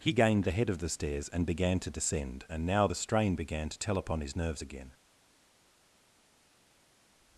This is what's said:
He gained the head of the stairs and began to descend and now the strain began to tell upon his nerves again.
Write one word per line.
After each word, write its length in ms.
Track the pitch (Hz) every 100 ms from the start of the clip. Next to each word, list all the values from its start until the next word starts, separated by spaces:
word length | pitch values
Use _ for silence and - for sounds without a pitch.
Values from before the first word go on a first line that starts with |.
He 120 | -
gained 320 | 110 113 104
the 60 | 95
head 200 | 87 113
of 80 | 87
the 100 | 82
stairs 400 | - 78 71 73
and 160 | 85
began 340 | 85 85 90 92
to 100 | -
descend 520 | 78 - 82 67 65 -
and 160 | 80
now 220 | 85 101
the 100 | 101
strain 400 | 90 - 110 104
began 340 | 85 82 78 78
to 100 | -
tell 180 | - 95
upon 220 | - 80
his 160 | 71 90
nerves 260 | 82 76
again. 300 | 69 67 65 - _ _ _ _ _ _ _ _ _ _ _ _ _ _ _ _ _ _ _ _ _ _ _